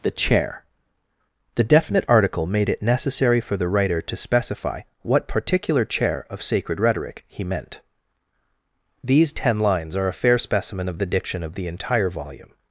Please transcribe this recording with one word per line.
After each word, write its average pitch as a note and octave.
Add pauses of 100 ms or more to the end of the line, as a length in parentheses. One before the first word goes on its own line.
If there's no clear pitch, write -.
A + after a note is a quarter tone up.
"The G#2+
chair." - (920)
The A#2
definite D#3
article G2
made G2+
it -
necessary A#2+
for G2+
the F2+
writer F#2
to -
specify - (200)
what B2
particular D3
chair E2
of G2+
Sacred F#2
Rhetoric G2+
he -
meant. F2+ (1200)
These C#3+
ten A2
lines F2+
are F#2+
a F2+
fair B2
specimen G2
of F2
the G2
diction F2+
of D#2
the F2+
entire F#2+
volume. C#2+ (160)